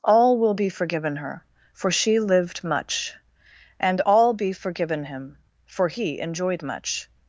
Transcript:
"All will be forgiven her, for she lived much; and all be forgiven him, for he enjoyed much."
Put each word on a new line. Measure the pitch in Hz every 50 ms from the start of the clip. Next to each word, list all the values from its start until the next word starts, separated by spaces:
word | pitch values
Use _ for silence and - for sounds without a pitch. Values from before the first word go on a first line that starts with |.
| -
"All | 208 208 233 240 254 247 233
will | 226 214 208
be | 190 208 190
forgiven | - - 180 165 170 156 156 151 143
her, | 147 147 135 139 170 _ _ _ _ _ _ _
for | - - 190
she | 180 - - 220 220 226
lived | 220 202 185 185 175 175 - - -
much; | 170 151 - - - - - - - - - _ _ _ _ _ - - - - _ _ _
and | - 190 185 185 -
all | 202 202 220 233 240
be | 240 208 214 190
forgiven | 190 - - 190 170 - 175 160 160 151 143
him, | 143 139 131 135 135 147 _ _ _ _ _ _
for | _ - - 185
he | 165 - 240 226 165 139 -
enjoyed | - 170 165 170 185 185 180 -
much." | - 139 110 67 - - - - - _ _ _ _